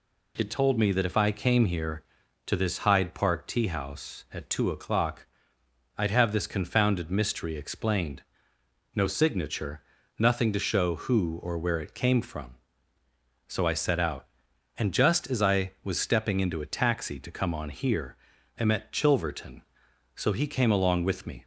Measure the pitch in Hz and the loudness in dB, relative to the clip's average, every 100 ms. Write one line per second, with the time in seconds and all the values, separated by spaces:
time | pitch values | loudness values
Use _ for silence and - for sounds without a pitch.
0 | _ _ _ - 110 - 135 117 107 92 | _ _ _ -4 -4 0 2 4 4 4
1 | 90 113 107 107 127 123 104 85 80 78 | 2 2 2 2 2 4 4 2 -2 -6
2 | _ _ _ _ - 92 92 - 107 98 | _ _ _ _ -4 0 0 0 2 2
3 | 92 - 95 85 - 123 104 78 69 71 | 2 0 0 0 -2 -2 -2 -2 -6 -10
4 | - - - 92 - - 107 76 - 104 | -12 -16 -12 -12 -6 -2 -2 -2 -2 0
5 | 82 - - _ _ _ _ _ _ - | 0 -4 -20 _ _ _ _ _ _ -4
6 | 104 110 117 104 - 101 85 110 104 92 | 0 4 4 2 0 -4 0 2 4 2
7 | 78 98 104 - 82 78 73 - 110 104 | 0 0 -2 -4 -4 -6 -8 -4 -2 0
8 | 78 71 _ _ _ _ _ _ _ 104 | -2 -8 _ _ _ _ _ _ _ 0
9 | 98 - 156 107 76 - 73 78 _ _ | 0 2 0 0 -4 -6 -8 -10 _ _
10 | _ - 117 117 113 98 - 101 90 82 | _ 0 2 4 0 0 0 2 2 -2
11 | - 120 85 82 87 85 87 82 76 - | 0 2 2 -4 -4 -2 0 -2 -4 -2
12 | 127 127 - 80 65 60 _ _ _ _ | 2 2 0 -10 -10 -16 _ _ _ _
13 | _ _ _ _ _ - 85 80 - 85 | _ _ _ _ _ 0 0 0 0 0
14 | 85 69 - _ _ _ _ - 104 - | 0 -2 -12 _ _ _ _ -4 -2 4
15 | 143 170 - 117 101 98 92 _ 98 87 | 2 2 -2 0 2 2 0 _ -6 -4
16 | - 113 110 95 95 80 73 - 123 117 | 0 0 2 0 0 -2 -6 0 0 0
17 | - 71 - - 90 80 76 73 131 92 | -6 -10 -10 -4 -4 -2 -6 -4 -2 0
18 | 67 - _ _ _ - 110 107 - - | -4 -14 _ _ _ -2 0 0 -2 0
19 | 147 135 82 - 69 64 _ _ _ _ | 2 2 0 -6 -14 -16 _ _ _ _
20 | _ - 113 98 143 - 120 101 92 90 | _ -4 -2 0 -2 2 4 4 4 2
21 | 87 87 - 64 | 0 -2 -6 -10